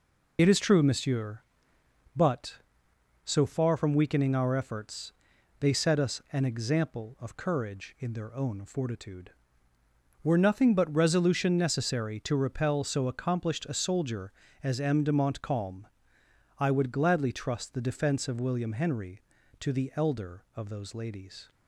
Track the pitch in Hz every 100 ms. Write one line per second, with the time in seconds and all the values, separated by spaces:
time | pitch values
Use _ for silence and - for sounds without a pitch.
0 | _ _ _ - 175 196 - 185 143 123
1 | - 120 107 110 _ _ _ _ _ _
2 | _ 135 160 120 - - _ _ _ _
3 | _ _ - - 139 - 165 165 151 143
4 | 151 147 135 131 127 131 - 110 110 -
5 | - _ _ _ _ _ 143 131 165 147
6 | 135 - _ 143 131 117 113 156 156 120
7 | 110 131 117 - 185 160 107 98 - _
8 | 123 113 107 120 135 98 101 - 127 113
9 | - 92 92 _ _ _ _ _ _ _
10 | _ _ 147 170 196 208 254 190 165 147
11 | 165 180 175 180 185 175 165 - - 127
12 | 110 107 - 147 135 - 151 147 139 143
13 | 127 - - 180 170 151 - 135 - 180
14 | 139 110 95 _ - _ 139 123 143 147
15 | 147 147 139 131 - 131 95 92 - _
16 | _ _ _ _ _ _ 139 135 135 131
17 | 165 175 135 - - 117 - 127 123 -
18 | 147 139 - 120 127 123 113 107 170 120
19 | 92 95 _ _ _ _ 147 131 131 -
20 | 156 120 92 90 _ - 104 107 101 113
21 | 113 104 95 - - _